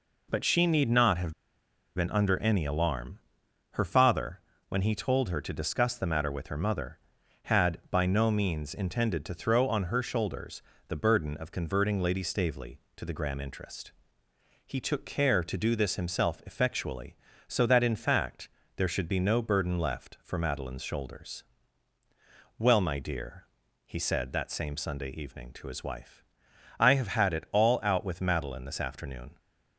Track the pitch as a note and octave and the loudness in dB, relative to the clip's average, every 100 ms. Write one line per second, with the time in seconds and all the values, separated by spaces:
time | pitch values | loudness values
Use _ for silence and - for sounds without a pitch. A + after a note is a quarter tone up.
0 | _ _ _ G#2+ - - E3+ D#3 B2+ A#2+ | _ _ _ -2 0 2 4 4 4 6
1 | A#2 F2 F2 - _ _ _ _ _ F#2 | 6 4 -2 -6 _ _ _ _ _ -2
2 | F2 G#2 G2 F#2+ G#2+ G#2 D2 D2+ E2+ B1+ | 0 2 4 4 4 2 2 2 2 0
3 | A#1+ G2+ _ _ _ _ _ - G2 B2+ | -6 -14 _ _ _ _ _ -4 2 4
4 | B2+ E2 A#1 - _ _ _ G2 G2+ G#2+ | 4 4 -4 -10 _ _ _ 0 0 0
5 | - C3 A2 D#2+ - D2+ D#2 - B2 - | 0 0 0 -2 -4 -6 -4 0 -2 0
6 | F2+ D#2 D2 C#2 - D2 G2+ G#2 C2 - | 0 0 0 -4 -6 -2 -2 -2 -6 -12
7 | _ _ _ _ - G#2+ F2+ E2 _ F#2 | _ _ _ _ 0 2 2 0 _ 0
8 | F#2 G2+ A2+ G#2 G2 D#2 D2 - F#2 A#2+ | 2 2 2 2 0 -2 -6 -4 -4 0
9 | A#2 E2 D2 F2 - A#2 C3 G#2+ F2 A#2+ | 0 -2 -4 -6 0 2 2 0 0 -2
10 | A#2+ A#2 G#2 - - - - _ _ D#2+ | -2 -2 -2 -4 -10 -14 -20 _ _ 0
11 | A2 A2 D2+ D#2 D#2+ - E2 G2 G#2 G2+ | 4 4 2 -6 -6 -4 -2 0 2 2
12 | F2+ F#2 F2+ - F2 D2 A#1+ A#1 _ - | 2 0 -2 0 0 -2 -10 -12 _ -10
13 | E2+ D#2+ D2 C#2 C#2 - - - - _ | -6 -2 -2 -2 -6 -8 -14 -14 -16 _
14 | _ _ _ _ _ _ _ C3 - C#3+ | _ _ _ _ _ _ _ -6 -2 -4
15 | - - C#3+ G2+ E2+ F2+ A2 A2 G#2 - | -2 0 2 2 0 0 0 2 0 0
16 | F2 - F#2 - - - B2+ - D#2 B1+ | -4 0 0 -2 -14 -2 -2 0 -6 -8
17 | A#1+ - _ - _ - A#2 B2 A#2+ A2 | -10 -16 _ -20 _ 0 4 6 4 0
18 | - B2+ C2 - - _ _ - F#2 - | 2 0 0 -8 -20 _ _ -2 0 0
19 | E2+ F#2 F#2+ A#2 A2+ G2+ F2+ F2 D#2 A#1+ | 0 0 2 2 2 2 2 0 0 -2
20 | - - - F2 E2 C#2 C2 C2 - D2 | -10 -20 -6 -2 0 -2 -4 -6 -6 -6
21 | C2+ - - - _ _ _ _ _ _ | -6 -10 -12 -14 _ _ _ _ _ _
22 | _ _ _ - - - A#2 A2 F2 C#2+ | _ _ _ -20 -20 0 4 4 4 -2
23 | D2 C2+ A#1 F#2 _ _ _ _ _ E2+ | -4 -6 -8 -12 _ _ _ _ _ -6
24 | - C#2+ B1+ D#2 - - D2+ D2 - C#2+ | -2 -2 -2 -4 -6 -6 -4 -4 -6 -6
25 | C2+ D#2 C#2+ - A#1+ - C#2 B1+ C#2+ A#1 | -6 -8 -10 -10 -14 -10 -10 -8 -8 -8
26 | - - _ _ _ _ - - A#2 C#3 | -12 -20 _ _ _ _ -20 2 4 4
27 | G#2 A2+ G2 E2 - G#2 A2+ B2+ G#2 F#2 | 0 2 2 2 0 4 4 4 2 0
28 | G2+ E2+ F2+ E2+ C#2 C2 C2 - C2+ - | 0 -2 2 2 0 -6 -8 -4 -6 -6
29 | D2 B1 B1+ - _ _ _ | -8 -8 -12 -18 _ _ _